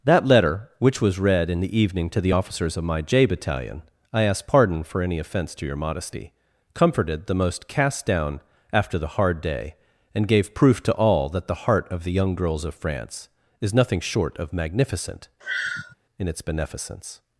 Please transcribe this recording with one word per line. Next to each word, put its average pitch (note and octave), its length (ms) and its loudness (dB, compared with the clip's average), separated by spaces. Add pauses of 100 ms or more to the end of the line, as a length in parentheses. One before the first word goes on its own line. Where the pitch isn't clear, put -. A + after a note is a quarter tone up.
That D#3+ 220 6
letter, G#2 540 4
which B2+ 220 4
was F#2+ 180 2
read F#2+ 300 2
in F2 100 -2
the F#2+ 180 -2
evening F#2 340 2
to G2+ 100 0
the F2+ 100 2
officers F2+ 480 -2
of E2 60 -4
my D#2+ 180 -2
j B2+ 240 4
battalion, C#2 560 -4 (320)
I A2 100 0
ask G2+ 220 -2
pardon F#2+ 380 4
for F#2 180 -4
any F2+ 160 -2
offense D#2+ 380 -6
to D#2+ 100 -8
your C#2 100 -6
modesty, D#2 580 -8 (420)
comforted F2 500 0
the F#2+ 80 -2
most F#2 340 -2
cast - 380 -2
down D2+ 340 0 (320)
after G2+ 280 0
the D2+ 140 -6
hard F2+ 280 0
day C#2 320 -6 (400)
and G#2 140 0
gave G#2 260 2
proof C3+ 300 4
to - 100 0
all F2+ 360 2
that F2 180 -6
the - 180 -6
heart G2 260 2
of E2+ 120 -6
the F2+ 80 -4
young F#2+ 240 0
girls D#2+ 280 -2
of D#2 120 -6
France C2+ 520 -8 (320)
is G#2 140 -2
nothing A#2+ 260 2
short - 380 -4
of D#2+ 160 -6
magnificent' F2 760 -4 (880)
in F#2 100 -2
its D#2+ 140 -6
beneficence. - 800 -8 (180)